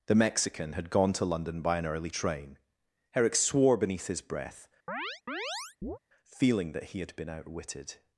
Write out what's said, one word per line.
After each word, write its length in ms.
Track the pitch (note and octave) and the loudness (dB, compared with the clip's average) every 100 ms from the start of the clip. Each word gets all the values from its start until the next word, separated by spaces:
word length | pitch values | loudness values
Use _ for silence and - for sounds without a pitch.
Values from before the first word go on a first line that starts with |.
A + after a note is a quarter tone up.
| - | 6
The 80 | |
Mexican 580 | A2 A2 - - - D#2 | 6 6 2 -2 -4 -6
had 180 | D2+ F2 | -6 2
gone 240 | G2+ F#2+ | 4 4
to 120 | F#2 | 4
London 360 | F#2 E2 E2 E2 | 0 0 -2 -2
by 160 | E2 E2+ | 0 0
an 80 | |
early 240 | E2 D#2+ E2 | 0 -4 -4
train. 520 | - F#2 D2 C#2 C#2 _ _ _ _ _ | -2 -2 -2 -8 -20 _ _ _ _ _
Herrick 220 | B2+ A2+ | 2 2
swore 420 | - - C#3 C3 A2+ | 2 2 6 6 6
beneath 320 | F#2+ F#2 - | 2 0 -4
his 120 | F2 | -6
breath, 480 | - D2 C2 - - _ - E5 G#4+ - - D#4+ C5 G5 - _ A#3+ A#4+ _ _ | -6 -8 -8 -14 -20 _ -10 -8 -8 -10 -8 -8 -6 -8 -10 _ -10 -10 _ _
feeling 500 | _ - B2+ A2 E2 | _ 0 2 2 -2
that 160 | D2 - | -8 -8
he 100 | G2 | -10
had 160 | E2+ - | -10 -8
been 140 | D#2+ | -10
outwitted. 680 | D#2+ D#2 E2 - D2 D2 - _ | -10 -10 -12 -10 -12 -14 -18 _